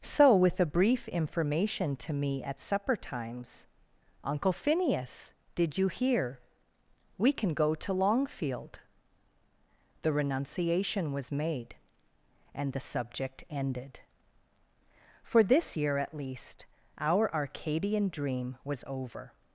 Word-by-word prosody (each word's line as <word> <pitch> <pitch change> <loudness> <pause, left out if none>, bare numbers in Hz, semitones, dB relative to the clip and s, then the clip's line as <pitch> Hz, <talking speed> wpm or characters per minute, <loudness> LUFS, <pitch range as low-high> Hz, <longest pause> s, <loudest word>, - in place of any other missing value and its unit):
So, 285 -6 +8
with 185 -1 +5
a 180 - +6
brief 190 - +3
information 165 0 0
to 155 - -6
me 140 -1 -1
at 140 0 -6
supper 200 - 0
times 125 - -7 0.6
"Uncle 150 +7 +1
Phineas, 300 - 0 0.2
did 170 -3 +1
you 190 0 +3
hear? 215 - 0 0.8
we 255 +9 +5
can 200 - -1
go 155 +1 +2
to 195 - -4
Longfield," 190 - 0 1.2
the 155 -1 +2
renunciation 150 +5 0
was 140 0 -5
made, 145 -4 -3 0.8
and 140 -1 -3
the 135 - -4
subject 130 +2 -4
ended. 135 -2 -4 1.2
For 230 -2 +6
this 260 - +4
year, 145 -2 +1
at 140 +3 -3
least, 130 -4 -7 0.3
our 175 +6 +2
Arcadian 160 +8 -1
dream 130 -6 -3
was 145 -3 -4
over. 130 -3 -8
150 Hz, 115 wpm, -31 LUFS, 135-190 Hz, 1.2 s, So